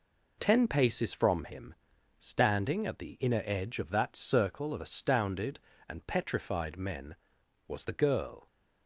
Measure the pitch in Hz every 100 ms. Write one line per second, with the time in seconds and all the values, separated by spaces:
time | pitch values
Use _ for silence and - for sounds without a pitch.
0 | _ _ _ _ - 240 240 143 127 -
1 | 113 - 107 85 73 - - - _ _
2 | _ _ - - 120 101 98 185 - -
3 | 87 - 123 113 104 101 101 - 82 104
4 | 123 - - 131 98 - 151 117 78 -
5 | - 127 101 90 113 147 _ _ - 82
6 | - 180 - 165 - 92 80 87 95 76
7 | 69 - _ _ _ _ - - - 87
8 | 147 120 64 57 _ _ _ _